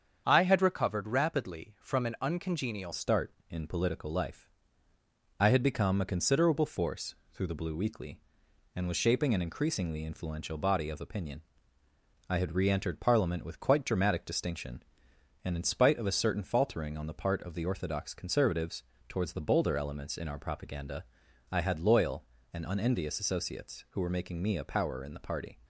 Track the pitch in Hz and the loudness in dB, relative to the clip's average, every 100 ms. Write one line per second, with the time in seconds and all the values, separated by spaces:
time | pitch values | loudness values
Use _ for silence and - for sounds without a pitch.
0 | _ _ - 147 185 190 190 - 110 104 | _ _ 4 6 8 6 6 4 0 0
1 | 101 123 156 135 98 82 104 _ - 135 | 0 0 0 -2 -4 -10 -12 _ -2 0
2 | 120 - 139 170 - 165 127 104 92 - | 0 -2 -4 -2 -2 -4 -4 -4 -6 -6
3 | - 107 - _ _ 85 76 87 87 82 | 0 2 0 _ _ -6 -2 0 0 0
4 | 78 85 80 - _ _ _ _ _ _ | -2 -2 -2 -8 _ _ _ _ _ _
5 | _ _ _ _ 104 127 117 - 98 98 | _ _ _ _ 4 6 4 2 2 2
6 | 92 87 - 139 170 156 156 - 82 - | 0 0 2 4 4 2 0 0 -2 -2
7 | - - _ - 90 80 82 78 110 - | -10 -12 _ -6 -4 -2 -2 -2 -2 -4
8 | 71 - _ _ _ _ _ - 90 87 | -12 -12 _ _ _ _ _ -4 -2 2
9 | 117 123 143 98 85 - 156 - 85 78 | 4 4 4 2 0 0 -2 0 -2 -2
10 | 78 - 80 78 - 78 95 92 78 76 | -6 -6 -6 -6 -6 -2 2 2 0 -6
11 | 78 104 80 71 _ _ _ _ _ _ | -6 -6 -6 -8 _ _ _ _ _ _
12 | _ _ - 90 87 85 95 98 95 80 | _ _ -2 0 2 2 4 2 0 0
13 | - 120 87 87 - - - 147 - 98 | 4 4 4 -2 -4 -4 2 2 2 2
14 | 98 85 - - 90 85 - 62 _ _ | 2 0 -4 -6 -6 -6 -8 -12 _ _
15 | _ _ _ _ 92 85 80 - 127 151 | _ _ _ _ -4 -2 -2 4 4 4
16 | 104 - 110 101 98 120 135 - 76 76 | 0 0 0 -2 0 0 0 -2 -6 -4
17 | 78 - 95 98 85 85 85 95 85 76 | -6 -4 -2 -2 -4 -4 -2 -2 -4 -4
18 | - - 92 - 131 82 82 - _ _ | -6 -10 -2 2 2 2 -2 -6 _ _
19 | - 92 87 - 76 151 92 73 73 73 | -8 -4 -2 -4 0 2 2 0 -2 -6
20 | 71 - 82 73 - 76 76 73 71 73 | -8 -6 -6 -6 -6 -6 -6 -8 -6 -8
21 | - _ _ _ _ 90 85 82 90 117 | -10 _ _ _ _ -2 0 0 4 4
22 | 78 69 _ _ _ 85 76 98 113 107 | 4 -2 _ _ _ -8 -4 -2 0 0
23 | 76 - - 90 - - - - - - | -2 -4 -2 -2 -4 -10 -12 -18 -8 -4
24 | 87 90 - 85 101 90 67 107 82 65 | 0 -2 -2 -4 -2 -2 -2 -2 -2 -4
25 | 69 73 - 78 - - | -8 -10 -6 -6 -6 -14